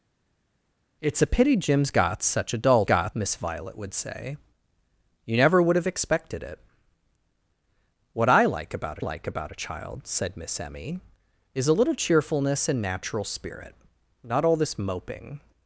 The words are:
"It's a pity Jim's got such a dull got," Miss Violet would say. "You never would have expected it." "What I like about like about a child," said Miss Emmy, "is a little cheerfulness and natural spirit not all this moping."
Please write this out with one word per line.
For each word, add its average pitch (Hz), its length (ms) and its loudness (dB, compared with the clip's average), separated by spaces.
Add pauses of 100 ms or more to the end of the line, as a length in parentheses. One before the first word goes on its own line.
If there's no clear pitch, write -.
(1000)
"It's 151 200 0
a 160 60 4
pity 269 280 4
Jim's 143 360 2
got 92 300 2
such - 320 -2
a 123 40 -4
dull 117 280 4
got," 92 300 2
Miss 107 220 -4
Violet 82 420 -8
would 101 180 -10
say. 135 440 -8 (880)
"You 113 120 0
never 160 220 6
would 170 160 4
have 175 120 0
expected - 560 -4
it." 76 160 -12 (1500)
"What 113 160 2
I 196 160 6
like 82 260 -2
about - 280 -8
like 78 260 -6
about 78 280 -6
a - 100 -12
child," - 460 -10
said - 280 -4
Miss 80 220 -8
Emmy, 80 400 -8 (560)
"is 131 140 0
a 156 40 6
little 254 220 4
cheerfulness 143 760 2
and 127 140 0
natural 95 400 -4
spirit - 540 -10 (480)
not 127 200 0
all 165 120 6
this 156 200 -2
moping." 95 640 -6 (240)